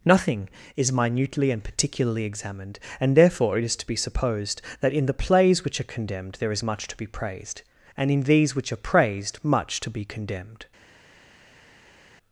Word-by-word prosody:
Nothing 145 - +4 0.3
is 135 -3 +2
minutely 130 +3 +1
and 110 -5 -5
particularly 115 +1 -1
examined, 100 -1 -9 0.2
and 130 +1 +2
therefore 170 -7 +6
it - - -2
is 115 -1 0
to - - -10
be 115 - -4
supposed, 110 -2 -2 0.2
that 135 -2 +1
in 150 -2 +1
the 140 - 0
plays 185 +1 +4
which 145 - -3
are - - -8
condemned 100 -5 -8
there 115 -2 -2
is 105 +2 -3
much 110 -2 -4
to - - -10
be 110 - -8
praised, 100 -2 -9 0.3
and 135 0 0
in 140 -1 +2
these 150 -1 +4
which 135 - -4
are 120 - -4
praised 105 - +1
much 145 -4 0
to 115 - -6
be 110 -3 -8
condemned. 105 +1 -10
115 Hz, 175 wpm, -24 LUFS, 105-140 Hz, 0.3 s, therefore